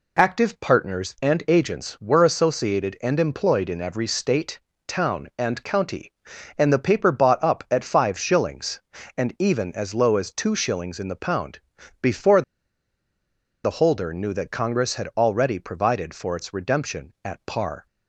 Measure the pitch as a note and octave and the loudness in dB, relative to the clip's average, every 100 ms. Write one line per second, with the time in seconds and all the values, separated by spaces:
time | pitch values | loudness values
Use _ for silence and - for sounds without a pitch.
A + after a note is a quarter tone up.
0 | _ - F#3+ - A#3 - - B2+ - F#2 | _ 2 2 2 -2 -2 2 2 2 -6
1 | F#2+ - C#3 E3 - F3 C3+ D2+ - - | -6 -2 0 0 2 2 2 -6 -10 -14
2 | G#2 D#3 E3+ - E3 - A2+ G2 G2 - | 2 4 4 4 0 0 -2 0 -2 -4
3 | A#2+ D3 D#3+ C#3 G3 A#2 F#2 F2 F2+ G#2 | -2 0 0 0 2 2 0 -4 -6 -4
4 | A2+ - - C#3 E3 - _ _ - - | -4 -4 0 0 -2 -14 _ _ -10 -4
5 | D#3+ E2+ C#2+ - A#2+ A#2+ - G3+ F3+ F2+ | -2 -4 -8 -6 -4 -4 -2 -2 -2 -8
6 | - _ - - - - D3 C#3 E3+ G#3+ | -12 _ -20 -20 -16 0 2 4 2 2
7 | G3 C3+ C3 B2 E3 - - B2+ - D#3+ | 2 4 4 4 2 0 0 -2 2 2
8 | A#2+ F#2+ - F3+ F#2+ C2+ - - _ - | 2 -2 0 2 0 -6 -10 -12 _ -20
9 | - - B2 - G3 C3+ F2+ F#2+ G2+ G#2+ | -12 -4 -4 0 0 0 -2 -6 -6 2
10 | B2 G#2+ F2 - G#3+ G#3+ - F#2 F2 F2 | 4 4 0 -4 -2 -2 -2 -4 -6 -8
11 | F#2+ F2+ - D#3 C#2+ - _ _ - _ | -8 -6 -4 -4 -6 -14 _ _ -20 _
12 | B2+ A2+ G3 G3+ C#3+ _ _ _ _ _ | -2 2 4 4 2 _ _ _ _ _
13 | _ _ _ _ _ _ G#2+ - E3 A#2 | _ _ _ _ _ _ -4 2 2 2
14 | F2 E2+ G#2 F#2+ E2+ - A#2 A#2+ B2 - | -4 -4 -4 -4 -6 -4 -2 0 -2 -4
15 | G#2+ - A#2 G2+ C3 F#2+ - F2 G#2+ A#2+ | -6 2 2 2 0 -2 -8 -2 0 0
16 | E2 - F#2+ F2 - G2 F2+ C#3+ C#3 E2 | -6 -8 -6 -6 -6 -8 -2 -2 -2 -10
17 | C#2 _ G2 F2 - A#2 F#2 D2 _ _ | -12 _ -12 -10 -8 -4 -4 -6 _ _